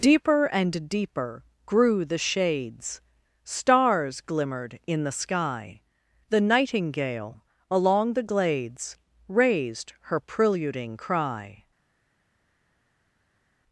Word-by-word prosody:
Deeper 295 +2 +6
and 175 - -1
deeper 145 - -4 0.2
grew 215 -4 +4
the 165 +2 -3
shades, 150 -10 -2 0.4
Stars 230 - +3
glimmered 130 -7 -5
in 160 -3 -1
the 140 - -3
sky, 125 - -4 0.5
The 215 -1 +5
nightingale 150 - 0 0.3
along 190 +5 +3
the 255 +1 -1
glades 155 - -2 0.3
Raised 190 - +1
her 160 - -1
preluding 145 - -1
cry. 110 - -4
165 Hz, 85 wpm, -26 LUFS, 130-210 Hz, 0.5 s, Deeper